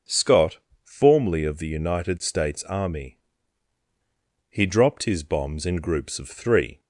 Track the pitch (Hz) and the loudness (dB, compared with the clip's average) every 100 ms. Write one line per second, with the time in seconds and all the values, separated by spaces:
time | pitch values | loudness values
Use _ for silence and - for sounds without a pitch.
0 | - - - 110 80 - _ _ _ - | -4 -4 4 4 4 -2 _ _ _ 4
1 | 143 151 110 82 76 76 80 78 82 87 | 6 6 2 0 -2 -4 -6 -4 -2 -4
2 | 87 90 - 92 76 73 - 95 95 78 | -4 -6 -4 -4 -4 -4 -8 -6 -4 -6
3 | 65 _ _ _ _ _ _ _ _ _ | -12 _ _ _ _ _ _ _ _ _
4 | _ _ _ _ _ - 98 107 135 - | _ _ _ _ _ -2 0 4 2 2
5 | - 87 76 78 69 78 87 87 85 76 | -4 -4 -2 -4 -2 -6 -4 -4 -2 -4
6 | - - 65 - 117 110 60 - | -4 -12 -12 -8 2 2 2 -10